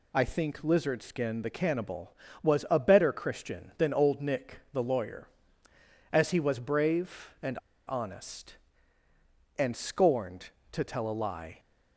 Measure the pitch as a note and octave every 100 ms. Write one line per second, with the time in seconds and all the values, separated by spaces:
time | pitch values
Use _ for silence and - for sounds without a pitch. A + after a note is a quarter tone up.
0 | _ C#3 B2+ - D#3 - D3+ E3 C#3+ B2
1 | - - A2+ A2+ A2 - F3+ C3 G2 F2
2 | F2 _ - - D#3 D3 - D#3 B2 G3
3 | D#3+ - D3+ - - F2+ F2 - D#3 C3
4 | D3 C3+ C#3+ C3 - - _ C3+ A#2+ C3
5 | G#2 F2+ - _ _ _ _ _ - _
6 | _ D#3 D#3 F3+ C#3+ A#2+ B2 D3 D#3 E3
7 | F#3 - - _ C3+ B2 _ _ - C3
8 | G#2+ F#2 - - - - _ _ _ _
9 | _ _ _ _ _ - C3 A2+ - -
10 | F3+ B2+ F#2 F2+ - _ _ - D3 C3
11 | A2 A2 G#2 E2+ D#2+ F2 _ _ _